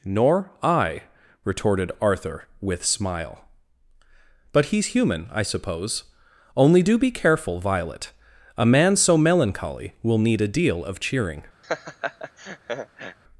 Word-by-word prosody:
"Nor 140 - +2
I," 170 0 +1 0.4
retorted 95 -1 -1
Arthur - - -2
with 90 -3 -5
smile. 90 -7 -2 1.0
"But 145 0 +4
he's 210 +4 0
human, 105 - 0
I - - -2
suppose. - - -5 0.5
Only 155 +7 +7
do 215 +6 +4
be 255 +1 +1
careful, 160 - +1
Violet. 90 -3 -4 0.5
A 115 - +1
man 150 +11 +6
so 190 -4 +6
melancholy 160 - +1
will 115 0 +1
need 110 0 +2
a 105 - +2
deal 85 -4 0
of - - -10
cheering." - - -3
120 Hz, 115 wpm, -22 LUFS, -, 1.0 s, Only